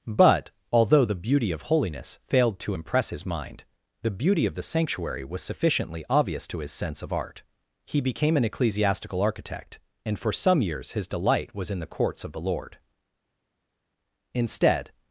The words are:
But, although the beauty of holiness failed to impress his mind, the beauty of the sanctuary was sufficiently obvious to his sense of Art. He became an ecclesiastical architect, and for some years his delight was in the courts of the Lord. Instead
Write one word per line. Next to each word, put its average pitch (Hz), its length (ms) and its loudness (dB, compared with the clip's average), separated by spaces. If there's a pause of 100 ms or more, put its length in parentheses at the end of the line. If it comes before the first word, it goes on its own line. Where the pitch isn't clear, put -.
But, 110 420 6 (240)
although 120 320 6
the 101 80 -2
beauty 107 380 0
of 78 120 -4
holiness 95 540 -2 (100)
failed 123 340 4
to 104 120 -2
impress 92 380 0
his 80 160 -6
mind, 80 400 -6 (360)
the 110 100 0
beauty 143 340 2
of 80 100 -2
the 87 60 -4
sanctuary 78 640 -2
was 85 160 -4
sufficiently - 680 -2
obvious 117 380 0
to 85 120 -6
his 73 120 -4
sense 78 300 -2
of 78 100 -8
Art. - 320 -6 (420)
He 147 140 -2
became 147 380 0
an 120 80 2
ecclesiastical 101 760 0
architect, - 580 -4 (280)
and 107 120 -2
for 110 140 -2
some 185 300 2
years 80 320 -4
his 98 160 -4
delight 98 440 -2
was 95 160 -4
in 95 100 -4
the 80 140 -8
courts 104 300 -2
of 78 80 -6
the 85 80 -8
Lord. 82 380 -4 (1600)
Instead 117 560 0 (200)